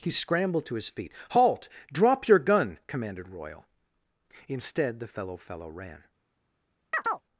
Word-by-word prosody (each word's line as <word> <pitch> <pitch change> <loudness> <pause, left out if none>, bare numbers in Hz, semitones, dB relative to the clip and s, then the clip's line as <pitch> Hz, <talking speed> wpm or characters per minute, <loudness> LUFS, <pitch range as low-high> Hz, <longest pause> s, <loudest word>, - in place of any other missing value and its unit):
He 175 - -3
scrambled 170 -1 +1
to 120 - -7
his 110 -1 -4
feet. - - -11 0.2
"Halt. 245 0 +4 0.2
Drop 250 - +4
your 210 -4 +9
gun!" 205 +1 +2
commanded 100 -9 -8
Royal. 75 -5 -15 0.8
Instead 125 -2 -3
the 120 - -10
fellow 95 -3 -10
fellow 85 -1 -14
ran. 80 -3 -16
120 Hz, 130 wpm, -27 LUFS, -, 0.8 s, your